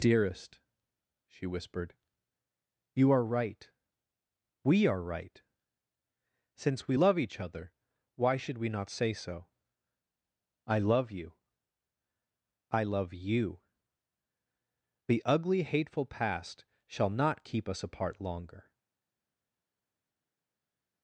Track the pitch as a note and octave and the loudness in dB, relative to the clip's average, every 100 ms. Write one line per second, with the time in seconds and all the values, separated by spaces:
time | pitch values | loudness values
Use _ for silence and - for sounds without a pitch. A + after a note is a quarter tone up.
0 | A#2 A2+ G2 E2+ - - _ _ _ _ | 6 6 2 -2 -16 -20 _ _ _ _
1 | _ _ _ - F#2 F2 - F2+ F2 _ | _ _ _ -10 -6 -6 -6 -8 -8 _
2 | _ _ _ _ _ _ _ _ _ - | _ _ _ _ _ _ _ _ _ 4
3 | C3+ C3+ A2+ A#2+ A2+ - - _ _ _ | 4 4 2 -2 -4 -8 -20 _ _ _
4 | _ _ _ _ _ _ C3 G3 F#3+ F#2+ | _ _ _ _ _ _ 4 6 4 2
5 | E2+ E2+ F2+ - _ _ _ _ _ _ | -4 -6 -8 -20 _ _ _ _ _ _
6 | _ _ _ _ _ - D3 C3 - C3 | _ _ _ _ _ -4 -2 -2 0 4
7 | F#3 F3 A#2+ - F2+ D#2+ F2+ _ _ _ | 6 4 -2 -6 -10 -10 -14 _ _ _
8 | _ - B2 C3 - A#2 A2+ G#2+ G2 - | _ 0 0 0 -4 -4 -2 -2 -6 -2
9 | A2+ G#2+ - F2 - _ _ _ _ _ | -2 -2 -8 -12 -14 _ _ _ _ _
10 | _ _ _ _ _ _ - G#2+ G2+ A#2+ | _ _ _ _ _ _ -2 0 4 2
11 | A#2+ F#2+ D#2+ _ _ _ _ _ _ _ | 0 -10 -12 _ _ _ _ _ _ _
12 | _ _ _ _ _ _ _ A2+ G#2 G2+ | _ _ _ _ _ _ _ -4 -2 -2
13 | F#2 F#2 F#2+ A#2 G#2 F2 _ _ _ _ | -4 -8 -2 -2 -2 -8 _ _ _ _
14 | _ _ _ _ _ _ _ _ _ _ | _ _ _ _ _ _ _ _ _ _
15 | - A#2 A#2 D#3 E3+ F#3+ D3+ D3 D#3 - | 0 0 2 2 2 0 0 -2 -2 -4
16 | C3+ - A2+ F2 - - _ _ _ - | -6 -4 -2 -2 -8 -18 _ _ _ -2
17 | G2+ A2 D3+ - - A2+ G#2 F#2 F2+ - | 0 2 0 0 -4 -4 -4 -6 -8 -4
18 | F2+ - F#2+ F2 E2+ - _ _ _ _ | -6 -4 -8 -6 -10 -18 _ _ _ _
19 | _ _ _ _ _ _ _ _ _ _ | _ _ _ _ _ _ _ _ _ _
20 | _ _ _ _ _ _ _ _ _ _ | _ _ _ _ _ _ _ _ _ _